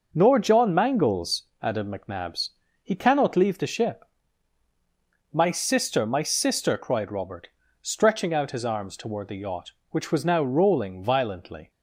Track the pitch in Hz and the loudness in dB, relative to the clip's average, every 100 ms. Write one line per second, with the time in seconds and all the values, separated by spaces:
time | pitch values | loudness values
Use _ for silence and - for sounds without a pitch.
0 | _ 156 208 269 196 220 233 170 240 254 | _ 4 6 6 6 4 6 2 2 2
1 | 131 95 85 - _ _ 113 107 101 98 | 2 2 -2 -6 _ _ -4 -4 -6 -8
2 | - 98 87 - - _ _ _ - - | -8 -8 -6 -8 -10 _ _ _ -8 0
3 | 247 285 233 180 196 180 139 - 226 - | 2 4 2 2 0 0 -6 -2 -2 -4
4 | _ _ _ _ _ _ _ _ _ _ | _ _ _ _ _ _ _ _ _ _
5 | _ _ _ 156 175 170 - 254 - 143 | _ _ _ 0 0 0 0 0 0 -2
6 | 110 135 151 - 277 226 - 110 - 120 | 0 -2 -2 -2 -2 0 -2 -2 -2 -2
7 | 98 98 92 87 - _ _ _ - - | -2 -6 -8 -12 -16 _ _ _ -12 2
8 | 214 214 185 156 139 127 120 110 98 - | 2 4 -2 -2 -4 -4 -4 -4 -6 -12
9 | 113 104 98 98 98 90 - _ _ 156 | -8 -8 -8 -8 -8 -8 -12 _ _ -6
10 | - 160 156 170 135 135 202 160 98 92 | -2 -2 0 0 0 2 4 2 -2 -6
11 | 98 135 117 90 - 80 82 _ | 0 0 0 -6 -12 -16 -18 _